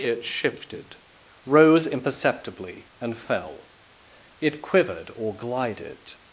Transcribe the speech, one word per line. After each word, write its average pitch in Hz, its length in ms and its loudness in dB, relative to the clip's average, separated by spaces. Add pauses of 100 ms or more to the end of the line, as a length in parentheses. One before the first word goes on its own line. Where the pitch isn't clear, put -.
It 120 220 -2
shifted, - 680 -6 (500)
rose 156 400 8
imperceptibly 123 1000 -2 (140)
and 117 160 -6
fell. 82 500 -6 (720)
It 151 220 -2
quivered 95 540 0
or 110 200 -4
glided.... 117 800 -6 (180)